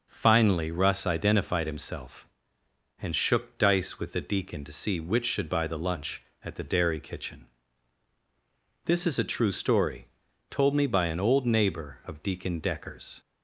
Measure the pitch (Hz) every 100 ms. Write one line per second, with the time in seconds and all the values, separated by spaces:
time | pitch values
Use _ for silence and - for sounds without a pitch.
0 | _ - 113 113 110 87 80 82 95 95
1 | 95 82 107 107 87 87 78 76 - 73
2 | 65 - - _ _ _ _ _ _ _
3 | 92 - - 120 - _ 104 98 87 -
4 | 85 92 78 98 90 80 71 - - 90
5 | 80 - - - 78 82 80 80 87 82
6 | 73 - _ _ - - 78 90 85 78
7 | - 78 - 73 - _ _ _ _ _
8 | _ _ _ _ _ _ _ _ - 170
9 | 170 127 107 - 110 - - 110 82 64
10 | - _ _ _ _ - 139 143 139 98
11 | 85 85 104 139 123 110 101 82 73 -
12 | - 76 101 90 92 85 90 80 - -
13 | - - _ _